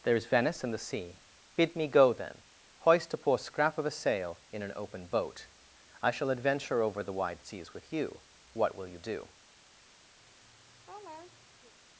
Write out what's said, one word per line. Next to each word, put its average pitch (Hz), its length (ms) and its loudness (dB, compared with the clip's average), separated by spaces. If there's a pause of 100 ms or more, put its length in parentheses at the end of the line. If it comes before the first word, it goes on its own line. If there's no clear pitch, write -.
There 120 120 4
is 117 100 0
Venice 131 380 2
and 120 100 -4
the 107 120 -8
sea. 90 360 -8 (340)
Bid 165 200 4
me 160 100 0
go, 135 260 8
then; 107 300 -8 (380)
hoist 165 340 4
a - 40 -4
poor 131 200 2
scrap 156 420 -2
of 147 80 -4
a 147 60 0
sail 95 480 -2 (140)
in 104 100 -6
an 98 140 -6
open 95 300 -10
boat. 90 420 -4 (520)
I 123 100 2
shall 135 200 -2
adventure 131 500 0
over 104 220 0
the 95 160 -6
wide 87 260 -4
seas 90 280 -14
with - 180 -16
you. 156 300 -4 (320)
What 110 240 0
will 95 100 -10
you 90 120 -14
do?" 85 300 -8 (2750)